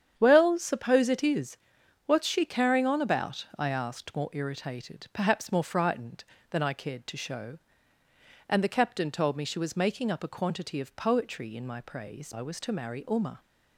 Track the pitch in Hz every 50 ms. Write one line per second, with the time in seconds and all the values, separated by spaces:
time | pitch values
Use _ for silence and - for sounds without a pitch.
0 | _ _ _ _ 220 247 285 311 330 349 349 339 - - 285 - - 233 254 262
1 | 254 233 262 247 - 294 294 185 127 - - _ _ _ _ _ _ _ _ _
2 | _ - 294 320 - - - 370 330 - - 240 254 247 254 254 254 262 277 302
3 | 294 202 160 - - - - - - - - - 147 143 135 131 123 117 127 -
4 | - - - 151 143 - - 147 143 139 139 - - 143 127 123 - - - -
5 | - - _ - 202 196 214 - - - 196 175 156 - - 180 170 175 - 127
6 | 117 117 - - - _ - _ _ _ - 165 151 139 139 - - 151 131 123
7 | - - - 147 - - 131 117 107 117 143 165 _ _ _ _ _ _ _ _
8 | _ _ _ _ _ - - - _ - - 202 190 196 - 254 240 - - -
9 | 170 151 - - 160 147 139 147 147 - - 175 165 156 - 180 180 214 - -
10 | 254 220 175 - - 160 - - 180 180 180 - 170 - - 139 135 - _ -
11 | - 220 240 247 - - - - 120 110 110 117 123 127 120 120 - - - 131
12 | 107 104 - - 151 - - 113 123 143 175 - - - 220 165 120 117 120 131
13 | - - 214 233 202 135 123 - _ _ _ _ _ _ _